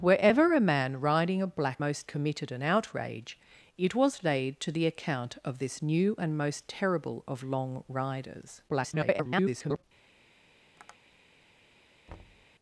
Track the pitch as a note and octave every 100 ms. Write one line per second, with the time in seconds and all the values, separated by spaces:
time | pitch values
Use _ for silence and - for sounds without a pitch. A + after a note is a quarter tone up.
0 | F3 F#3+ G#3+ A#3 E4 D#4+ G3 C#3 C3 C3+
1 | D3 D#3 E3+ F#3+ F#3+ E3+ C#3 B2 D3 C#3+
2 | - D3+ D3 D3 D3 B2 D3 G3+ - B2+
3 | A#2+ A2+ A#2 - _ - - - F3+ A3+
4 | C#4 - E3+ C#3 C3 C#3 - D#3 D#3+ -
5 | - C3 B2 - - B2+ C3 - D3+ D#3+
6 | G3 A3 E3 D3+ D3 - - - G3 E3+
7 | C3+ A#2 - C3 C3 C3+ C3 B2+ - C3
8 | C3+ C3+ C3 - - - _ D3 B2+ D#3
9 | D3 - C#3 F3 F#3 A#2+ D3+ D3 _ _
10 | _ _ _ _ _ _ _ _ - _
11 | _ _ _ _ _ _ _ _ _ _
12 | - - - _ _ _